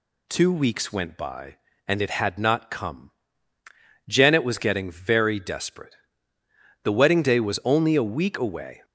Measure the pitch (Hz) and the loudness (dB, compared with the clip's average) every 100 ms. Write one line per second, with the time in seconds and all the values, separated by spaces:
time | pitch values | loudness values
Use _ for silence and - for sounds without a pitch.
0 | _ _ _ - 180 175 135 107 - 101 | _ _ _ 2 2 2 -2 -2 -6 -4
1 | 85 78 73 65 69 - _ _ - 98 | -6 -8 -10 -10 -16 -20 _ _ -6 -2
2 | 101 - 107 92 113 113 - - 90 64 | -2 -2 -4 0 0 0 -4 -10 -8 -10
3 | 65 _ _ _ _ _ - _ _ _ | -20 _ _ _ _ _ -20 _ _ _
4 | - 107 135 160 123 113 110 98 92 85 | -4 4 6 6 0 -2 -2 -2 -6 -8
5 | 92 113 110 107 90 73 - - - _ | 0 2 2 -2 -8 -10 -10 -14 -20 _
6 | _ _ _ _ _ _ _ _ 110 104 | _ _ _ _ _ _ _ _ -2 4
7 | 147 170 135 120 107 98 120 151 160 151 | 4 4 4 2 0 -2 0 2 4 2
8 | 110 120 196 - 120 80 65 64 _ | 0 -2 -4 -2 -6 -6 -12 -16 _